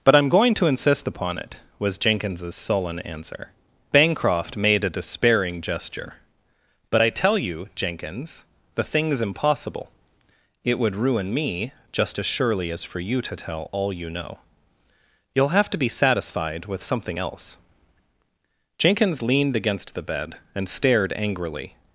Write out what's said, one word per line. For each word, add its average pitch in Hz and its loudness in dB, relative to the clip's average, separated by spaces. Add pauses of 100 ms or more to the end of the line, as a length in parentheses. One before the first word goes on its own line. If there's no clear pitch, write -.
"But 143 8
I'm 143 6
going 220 6
to 175 2
insist 139 2
upon 87 -4
it," - -12 (180)
was 101 -2
Jenkins's 95 0
sullen 87 -2
answer. 80 -10 (400)
Bancroft 139 4
made 104 2
a 95 0
despairing 92 0
gesture. - -6 (760)
"But 113 4
I 113 4
tell - 2
you, 90 -6
Jenkins, 87 -6 (300)
the 113 0
thing's 151 0
impossible! 107 -2 (720)
It 123 2
would 107 0
ruin 104 0
me 120 -4 (180)
just - -2
as 101 -4
surely 98 0
as 85 -4
for - -8
you 113 -2
to - -8
tell 80 -8
all 98 -2
you 85 -6
know. 85 -8 (920)
You'll 135 4
have 196 2
to 196 -2
be 131 2
satisfied 92 0
with 98 -6
something 98 -2
else." - -6 (1200)
Jenkins 185 2
leaned 135 2
against 101 -2
the 87 -6
bed 78 -6 (180)
and 98 -4
stared 110 2
angrily 87 -6 (200)